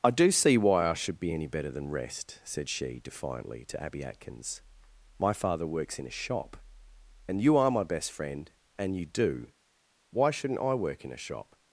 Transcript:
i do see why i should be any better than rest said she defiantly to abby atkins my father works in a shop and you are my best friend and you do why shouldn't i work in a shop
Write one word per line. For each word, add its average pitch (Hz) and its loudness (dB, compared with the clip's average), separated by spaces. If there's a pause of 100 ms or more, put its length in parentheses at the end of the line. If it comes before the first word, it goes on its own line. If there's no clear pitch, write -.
i 123 6
do 165 6
see 143 6
why 95 6
i 82 2
should - -6
be 85 -2
any 80 -2
better 73 -4
than 71 -6
rest 65 -8
said 71 -6
she 62 -6
defiantly 60 -10
to - -10
abby 71 -8
atkins - -12 (560)
my 98 4
father 85 0
works 78 -4
in 67 -8
a - -10
shop - -6 (680)
and 95 -2
you 143 6
are 135 6
my 117 2
best 80 -4
friend 71 -8 (280)
and 95 -2
you 90 -4
do 76 -2 (600)
why 139 2
shouldn't 131 -4
i 131 0
work 82 -2
in 65 -10
a 62 -10
shop - -12 (140)